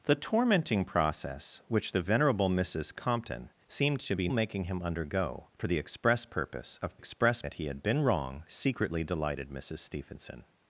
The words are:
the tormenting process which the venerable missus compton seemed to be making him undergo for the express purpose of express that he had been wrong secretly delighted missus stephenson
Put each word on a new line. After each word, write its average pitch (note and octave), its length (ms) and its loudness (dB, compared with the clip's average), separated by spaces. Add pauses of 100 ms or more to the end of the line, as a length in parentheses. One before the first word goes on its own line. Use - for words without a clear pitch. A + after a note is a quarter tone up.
the C#3+ 100 6
tormenting F#3 680 2
process D#2 840 0
which - 240 0
the F#2+ 100 2
venerable G2+ 480 4
missus F2+ 420 0
compton A#2 600 -4 (160)
seemed C#3+ 320 0
to - 160 0
be F2+ 160 2
making G#2 360 0
him F2+ 160 -2
undergo E2 760 -2
for - 100 -4
the E2 120 2
express - 460 0
purpose - 560 -6
of - 160 -6
express - 460 0
that - 120 -8
he D#2+ 120 -4
had C#2+ 160 -6
been A#2+ 180 2
wrong D#2 480 0
secretly E2 560 0
delighted D2+ 460 -2
missus C#2 320 -8
stephenson - 600 -10 (260)